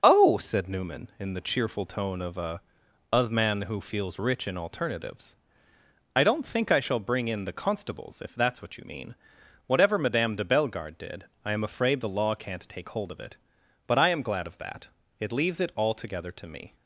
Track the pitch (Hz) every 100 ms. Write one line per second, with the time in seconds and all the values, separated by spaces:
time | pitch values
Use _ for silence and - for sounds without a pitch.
0 | 214 392 381 104 - 104 92 95 92 76
1 | - - 98 92 - - 113 - 95 -
2 | 98 92 90 90 85 85 _ _ _ _
3 | _ 120 117 113 110 104 95 104 - 104
4 | 95 - 113 127 - 92 85 - 170 90
5 | - - - _ _ _ _ _ _ _
6 | _ - 160 311 262 226 226 156 - 123
7 | 101 123 117 107 95 - - 208 - 82
8 | - - - - 123 - 98 - - 73
9 | - - _ - - _ - 135 196 202
10 | 135 117 117 104 90 139 143 95 78 80
11 | - 87 - _ 104 107 107 - 127 139
12 | 113 95 107 107 - 90 - - 87 110
13 | 92 82 - - _ _ _ _ - 120
14 | 170 165 120 98 85 - - - - _
15 | _ _ 107 120 170 170 180 - 110 110
16 | 101 90 87 - 82 76 - _